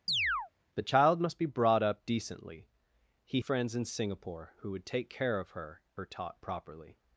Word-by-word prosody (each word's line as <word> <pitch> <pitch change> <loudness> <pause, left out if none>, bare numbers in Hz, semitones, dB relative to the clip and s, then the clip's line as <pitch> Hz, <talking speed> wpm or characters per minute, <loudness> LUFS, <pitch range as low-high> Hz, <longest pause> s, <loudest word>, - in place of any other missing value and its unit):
The - - -2
child 150 +6 +6
must 170 -2 -1
be 165 - +1
brought 115 -6 +4
up 105 +1 0
decently. 110 -8 -5 0.6
He 130 - 0
friends 120 -3 -1
in 120 -1 -1
Singapore 95 -8 -6
who 100 - -8
would 95 -2 -8
take 125 -2 -3
care 120 -7 -1
of - - -11
her - - -11
her - - -9
taught - - -9
properly. 75 -3 -10
115 Hz, 170 wpm, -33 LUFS, 95-130 Hz, 0.6 s, child